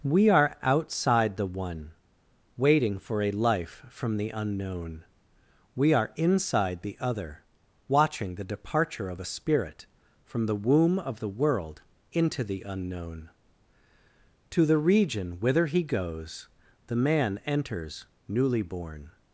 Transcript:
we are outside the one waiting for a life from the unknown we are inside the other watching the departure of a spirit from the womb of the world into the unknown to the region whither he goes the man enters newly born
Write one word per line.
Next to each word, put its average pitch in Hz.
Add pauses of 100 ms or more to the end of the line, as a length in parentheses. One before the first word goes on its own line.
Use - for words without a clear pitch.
we 185
are 147
outside 123
the 104
one 87 (640)
waiting 127
for 104
a 104
life 101
from 113
the 104
unknown 95 (720)
we 151
are 113
inside 127
the 104
other 104 (440)
watching 135
the 98
departure 107
of 90
a 90
spirit 117 (360)
from 113
the 107
womb 156
of 139
the 110
world 101 (320)
into 160
the 98
unknown 90 (1200)
to 165
the 156
region 151
whither 135
he 165
goes 85 (380)
the 117
man 127
enters 117 (200)
newly 120
born 82 (240)